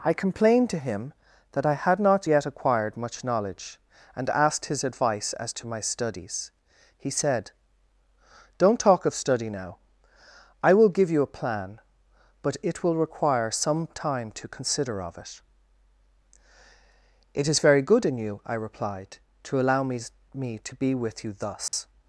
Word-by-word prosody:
I 165 - +3
complained 220 +7 +4
to 175 - -3
him 130 0 -6 0.4
that 140 - -2
I 150 -1 +3
had 180 +7 +2
not 195 -2 +4
yet 150 -2 +4
acquired 120 -7 -1
much 120 +1 -8
knowledge, 110 -7 -5 0.4
and 130 +1 -4
asked 150 +1 +2
his 145 -3 -3
advice 115 -5 -1
as 115 0 -6
to 115 - -10
my 115 -2 -7
studies. 100 -6 -4 0.5
He - - -7
said, - - 0 1.1
'Don't 205 +7 +5
talk 185 -4 +6
of 155 - +1
study 120 -5 -1
now. 95 -4 -11 0.9
I 175 - +8
will 220 +2 +9
give 190 -2 +2
you 150 -3 +3
a 135 - -4
plan; 105 -4 -6 0.6
but 140 -1 -2
it 175 -3 -4
will 170 -3 +2
require 145 -7 0
some 155 +6 0
time 130 -8 -5
to - - -11
consider 130 -6 -2
of 85 -1 -11
it.' - - -14 1.9
'It 140 +1 -1
is 155 -2 +4
very 145 -3 +7
good 220 - +4
in 130 - 0
you 105 -2 -7
(I 120 - -5
replied,) 105 -3 -7 0.3
to 135 - -2
allow 130 +1 +3
me 125 -2 -4 0.3
me 125 -5 -8
to 130 - -12
be 130 0 0
with 115 -3 -5
you 105 - -7
thus. 100 - -5
135 Hz, 165 wpm, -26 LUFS, 115-155 Hz, 1.9 s, will